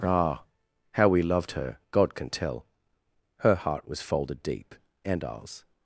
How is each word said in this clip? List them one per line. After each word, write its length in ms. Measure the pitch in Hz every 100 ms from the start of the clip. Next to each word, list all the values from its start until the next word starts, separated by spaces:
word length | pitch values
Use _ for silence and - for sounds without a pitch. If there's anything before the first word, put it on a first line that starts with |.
Ah, 400 | 95 90 82 64 - _ _ _ _
how 140 | - 104
we 140 | 92
loved 300 | 85 90 85
her, 280 | - 65 57 _
God 240 | 101 92
can 140 | - -
tell; 360 | - 82 58 - _ _ _ _ _ _ _
Her 180 | 117
heart 320 | 92 - 73 -
was 140 | 73
folded 400 | - 76 69 69
deep 340 | 76 57 - - _ _
and 180 | 98 87
ours. 400 | 67 55 - - _ _